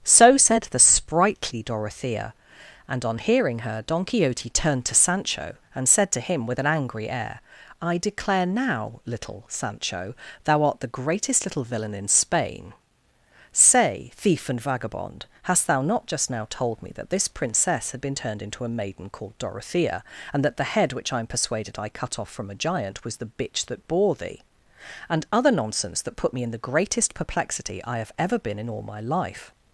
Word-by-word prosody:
So 240 +3 +11
said 225 -5 +6
the 125 - -3
sprightly 165 - +6
Dorothea, 110 -2 -6 0.6
and 125 -1 -4
on 115 0 -3
hearing 225 - +1
her 110 -2 -7
Don 165 +3 -2
Quixote 165 - -1
turned 140 0 +1
to - - -1
Sancho, 180 +3 +4 0.2
and 130 0 -4
said 200 +8 +7
to 125 - +2
him, 125 -2 -4
with 125 - -4
an 135 - -3
angry 125 -8 -1
air, - - -7 0.4
"I 175 +1 -1
declare 195 -1 -1
now, 245 +7 -3
little - - -10
Sancho, - - -6 0.3
thou 150 -1 +3
art 145 - +1
the 135 - -7
greatest 165 - 0
little 155 -7 -5
villain 110 -3 -7
in 100 0 -10
Spain. - - +2 0.8
Say, 120 - +7
thief 175 -9 0
and 125 -3 -3
vagabond, 130 +1 -7 0.2
hast 180 -1 +3
thou 135 -1 +2
not 150 - -2
just 145 -4 -1
now 110 -3 -6
told 115 -4 -5
me - - -15
that - - -13
this 190 +2 +2
princess 160 +9 0
had 130 - -13
been 140 -1 -5
turned 110 -6 -6
into 105 +3 -9
a 120 - -5
maiden 100 -4 -8
called - - -15
Dorothea, - - -4 0.3
and - - -1
that - - -1
the - - -2
head - - 0
which - - -5
I 120 - -2
am 115 - -8
persuaded 110 -5 -3
I 105 +1 -7
cut - - -7
off - - -9
from 100 - -11
a 100 - -13
giant 100 0 -4
was 115 -2 -8
the 115 -3 -12
bitch - - -4
that - - -12
bore 180 0 +2
thee, - - -12 0.6
and 160 -2 -1
other 245 +7 +4
nonsense 110 - -2
that - - -11
put - - -2
me 125 0 -6
in 120 -1 -6
the 115 - -8
greatest 165 - 0
perplexity - - -5
I 120 0 -6
have 110 - -9
ever 190 +9 0
been 105 - -7
in 115 +2 -8
all 105 -2 -8
my 105 +1 -12
life? 115 - -5
130 Hz, 190 wpm, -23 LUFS, 115-180 Hz, 0.8 s, So